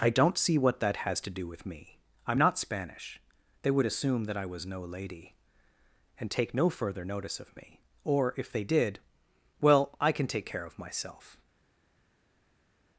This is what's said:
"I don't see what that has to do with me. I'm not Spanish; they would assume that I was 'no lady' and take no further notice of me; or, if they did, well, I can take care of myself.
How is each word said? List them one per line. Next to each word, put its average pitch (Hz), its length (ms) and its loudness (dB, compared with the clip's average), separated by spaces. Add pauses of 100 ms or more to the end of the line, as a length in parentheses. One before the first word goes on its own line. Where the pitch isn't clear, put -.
"I 120 60 6
don't 139 280 4
see 165 200 2
what 127 220 4
that 101 260 0
has 92 160 -2
to - 80 -8
do 92 160 -6
with 85 180 -12
me. - 360 -12 (260)
I'm 123 140 2
not 165 200 4
Spanish; - 600 -8 (440)
they 139 80 2
would 135 140 4
assume 123 380 0
that 104 140 -4
I 98 80 -4
was 90 200 -8
'no 95 140 -8
lady' 90 560 -10 (840)
and 110 140 -6
take - 220 -2
no 156 160 4
further 98 340 -4
notice 98 340 -6
of - 200 -16
me; - 240 -20 (240)
or, 143 320 2
if 123 120 -6
they 107 140 -2
did, 113 360 2 (600)
well, 143 400 6
I 151 140 4
can 139 120 0
take 107 200 -4
care 87 180 -8
of - 160 -14
myself. - 600 -12 (1600)